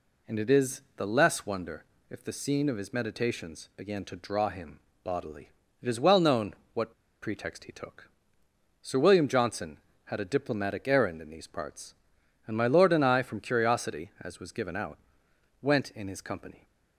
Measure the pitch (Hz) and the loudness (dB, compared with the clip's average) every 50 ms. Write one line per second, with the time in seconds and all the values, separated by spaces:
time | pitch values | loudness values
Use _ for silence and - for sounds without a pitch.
0 | _ _ _ _ _ - 113 107 110 107 139 139 135 127 - - _ _ _ - | _ _ _ _ _ -6 -4 -2 4 6 6 6 6 2 -6 -12 _ _ _ -6
1 | 104 98 107 135 160 160 - - - 107 98 92 87 82 78 - - _ _ _ | -6 0 4 4 4 4 4 -2 -6 -6 -6 -6 -6 -8 -12 -14 -16 _ _ _
2 | _ _ - - - 110 107 - - 139 143 143 143 147 123 101 98 - - 123 | _ _ -18 -12 -10 -10 -10 -6 -4 -2 0 0 0 -2 -2 -4 -8 -6 -6 -4
3 | 117 110 98 - 120 120 110 - - 85 78 - - _ _ - 95 101 104 101 | -4 -4 -4 -2 -2 -2 -2 -4 -10 -12 -14 -16 -18 _ _ -14 -10 -8 -8 -8
4 | 87 - 98 87 - - 101 104 107 101 82 92 82 73 73 - _ _ _ _ | -8 -10 -12 -14 -10 -4 -2 0 0 0 -2 -8 -12 -14 -16 -20 _ _ _ _
5 | _ 92 90 87 80 78 76 76 69 _ _ _ _ _ _ _ - 120 117 113 | _ -6 -6 -4 -6 -8 -14 -14 -18 _ _ _ _ _ _ _ -4 -4 -2 2
6 | 131 175 202 190 170 156 131 117 107 92 - _ _ _ _ 117 113 - _ _ | 6 6 6 6 6 4 4 2 0 -4 -8 _ _ _ _ -4 -4 -4 _ _
7 | _ _ _ _ - 113 101 - - 85 - - - - - - - - _ - | _ _ _ _ -8 -8 -8 -6 -6 -10 -10 -10 -18 -18 -14 -14 -14 -14 _ -20
8 | - _ _ _ _ _ _ _ _ _ _ _ _ _ _ _ _ - - 131 | -20 _ _ _ _ _ _ _ _ _ _ _ _ _ _ _ _ -2 0 4
9 | 139 190 202 180 151 120 - 127 120 117 - - 90 78 73 - _ _ _ _ | 6 6 6 6 4 4 4 2 2 2 0 -6 -10 -10 -10 -18 _ _ _ _
10 | _ - 120 101 104 90 - 135 - - 120 104 101 101 98 90 - 131 139 139 | _ -8 -6 -6 -4 0 -2 -2 -2 -2 -4 -2 -2 -2 -4 -4 -2 2 2 4
11 | 117 92 82 80 80 76 80 80 - - - 85 78 69 _ - - - _ _ | 4 2 -2 -8 -12 -14 -14 -16 -16 -12 -10 -10 -10 -10 _ -16 -20 -20 _ _
12 | _ _ _ _ _ _ _ _ _ - 110 110 117 120 135 170 190 180 170 156 | _ _ _ _ _ _ _ _ _ -6 -2 0 2 4 6 6 6 6 6 4
13 | 139 127 127 131 127 - 113 101 - - 131 117 113 117 120 120 - 113 92 76 | 4 4 4 2 0 -2 -8 -10 -4 -2 0 2 4 4 2 2 0 -6 -8 -8
14 | 87 - _ _ - 90 - - 92 90 - - 107 87 85 101 104 78 71 _ | -12 -12 _ _ -12 -12 -12 -12 -16 -12 -8 -8 -6 -6 -6 -6 -6 -8 -10 _
15 | _ _ _ _ _ _ _ _ _ _ _ _ - 135 147 139 - - - 113 | _ _ _ _ _ _ _ _ _ _ _ _ 0 2 2 2 2 -2 -12 -10
16 | 101 95 92 - - - 101 90 - 92 - - _ _ _ _ _ _ _ | -10 -10 -10 -10 -8 -8 -8 -8 -8 -16 -20 -20 _ _ _ _ _ _ _